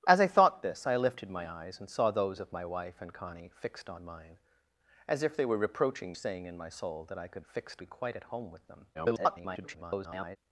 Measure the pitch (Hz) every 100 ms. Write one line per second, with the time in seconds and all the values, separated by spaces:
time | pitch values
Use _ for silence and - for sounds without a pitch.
0 | - 185 190 202 185 - 95 87 135 123
1 | 123 - 98 92 85 85 87 - 101 -
2 | 113 104 98 92 92 87 87 90 87 -
3 | 87 - 90 87 87 - 123 - - 87
4 | 87 82 82 85 _ _ _ _ _ -
5 | - 143 151 151 127 110 104 - 135 131
6 | 92 85 107 92 90 87 82 - 92 78
7 | 82 92 87 95 - - - - 90 -
8 | 123 - - 117 107 82 _ 85 - -
9 | - 113 - 90 87 90 92 80 85 98
10 | 92 92 87 98 _